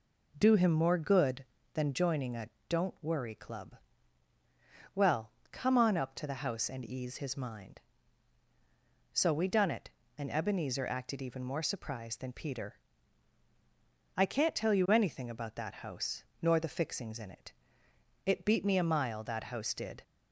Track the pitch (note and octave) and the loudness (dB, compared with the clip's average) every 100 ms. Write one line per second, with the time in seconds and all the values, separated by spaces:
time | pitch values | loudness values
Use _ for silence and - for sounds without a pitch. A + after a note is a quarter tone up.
0 | _ _ _ C#3+ G#3+ G#3+ F3+ D#3 E3 F3 | _ _ _ 4 6 8 6 6 4 2
1 | D3+ G3 C3+ B2 - _ _ - D3 C3 | 4 4 4 0 -12 _ _ 0 0 2
2 | F3 D#3 B2+ A#2 G#2+ _ _ E3+ F3+ - | 2 2 -2 -4 -8 _ _ -2 -2 -4
3 | D3+ D#3+ A#2 A2 - A2 G2+ - _ _ | -4 -4 -4 -10 -10 -10 -10 -18 _ _
4 | _ _ _ _ _ _ _ - - - | _ _ _ _ _ _ _ -20 -10 2
5 | F#3+ A#2+ A2+ _ _ - B3+ B3+ A3+ F#3 | 2 2 -4 _ _ -4 2 4 4 2
6 | C3+ - C#3 C3 C#3 A2+ - C3 B2+ C3 | -2 -4 -6 -4 -4 -2 -4 -4 -8 -6
7 | B2 - C#3 C#3 B2 A2 F#2+ - _ _ | -6 -6 -6 -6 -6 -8 -14 -20 _ _
8 | _ _ _ _ _ _ _ _ _ _ | _ _ _ _ _ _ _ _ _ _
9 | _ - F3 D3+ F#3 A3 F#3+ A#2 - _ | _ 0 2 2 2 2 2 0 -8 _
10 | _ - C#3+ D#3 F3 G3 C#3+ B2+ B2+ B2+ | _ -8 -2 -2 0 0 0 -2 -4 -4
11 | - C3 B2+ B2+ B2+ C#3+ D#3+ - - B2 | -6 -8 -8 -6 -4 -4 -4 -4 -6 -8
12 | A#2 - B2+ - D3+ A#2+ G#2 - _ _ | -6 -6 -8 -8 -8 -6 -8 -12 _ _
13 | _ _ _ _ _ _ _ _ _ _ | _ _ _ _ _ _ _ _ _ _
14 | _ - G3 - D#4+ - A3 G3+ F3+ A3+ | _ 0 0 2 0 0 2 2 4 4
15 | G3 - A#2+ A2+ A2+ - G#2+ - G#2+ F2+ | 2 -2 -8 -6 -6 -6 -8 -8 -12 -8
16 | - - _ _ E3 E3 D#3 - E3 - | -8 -8 _ _ 2 2 0 -2 -2 -2
17 | A2+ A2 G2+ - - _ _ _ _ _ | -6 -8 -10 -12 -18 _ _ _ _ _
18 | _ _ - F#3+ - A3+ G3+ F#3+ E3+ D#3 | _ _ -2 0 2 2 4 2 2 2
19 | B2+ A2 A2 A2+ - A#2+ G#2+ - G2 B2 | 0 -2 -4 -4 -4 -6 -4 -4 -6 -8
20 | - _ _ | -16 _ _